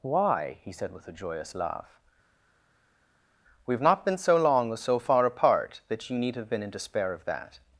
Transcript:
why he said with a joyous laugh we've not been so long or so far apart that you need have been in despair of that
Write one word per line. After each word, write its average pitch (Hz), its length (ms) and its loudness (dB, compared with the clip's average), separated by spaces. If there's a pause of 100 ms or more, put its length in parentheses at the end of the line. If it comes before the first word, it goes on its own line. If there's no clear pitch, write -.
why 135 600 0
he 98 100 -12
said 92 200 -8
with 87 160 -16
a 92 40 -14
joyous 82 420 -8
laugh - 460 -8 (1700)
we've 123 160 -2
not 180 220 4
been 185 140 0
so 175 180 4
long 135 340 4
or 113 60 -4
so 123 220 0
far 127 280 4
apart 113 640 2
that - 220 -6
you 123 80 -2
need 123 180 -2
have 110 120 -8
been 110 140 -4
in 104 80 -8
despair 98 420 -4
of 85 120 -10
that - 360 -8 (200)